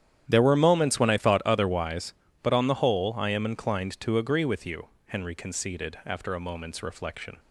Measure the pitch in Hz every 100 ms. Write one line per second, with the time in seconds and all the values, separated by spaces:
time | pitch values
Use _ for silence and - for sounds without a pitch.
0 | _ _ - 113 127 143 160 170 147 -
1 | 113 107 - 98 - 110 98 87 82 85
2 | - _ _ _ 123 123 127 135 131 98
3 | 98 113 104 104 110 113 - 98 95 -
4 | - 113 117 156 151 98 90 80 - _
5 | _ 101 87 85 95 - 98 87 80 -
6 | - 92 - 90 87 85 82 - 82 -
7 | 82 - - - _